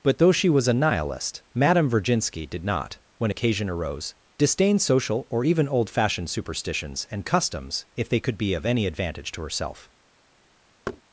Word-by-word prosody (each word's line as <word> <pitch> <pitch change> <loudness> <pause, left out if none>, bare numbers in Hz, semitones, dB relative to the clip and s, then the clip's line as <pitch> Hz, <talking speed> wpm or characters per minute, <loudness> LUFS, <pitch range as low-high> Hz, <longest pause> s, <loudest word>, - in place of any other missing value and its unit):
But 135 -2 +3
though 170 +2 +8
she 185 +1 +3
was 140 -5 +4
a 125 - +5
nihilist, 120 - 0
Madame 145 +4 +4
Virginsky 110 -7 0
did 90 -1 -8
not, 95 -9 -3 0.2
when 115 - 0
occasion 105 -1 0
arose, 85 -2 -5 0.2
disdain 190 +8 +4
social 130 - +1
or 115 +1 -1
even 155 -1 +3
old 120 -7 0
fashioned 100 -7 0
superstitions 70 -3 -4
and - - -7
customs 65 0 -1
if - - -2
they - - +1
could - - -3
be 100 -3 -1
of 85 - -4
any 120 -4 +1
advantage - - -5
to - - -8
herself. - - -6
115 Hz, 165 wpm, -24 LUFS, 95-145 Hz, 0.2 s, though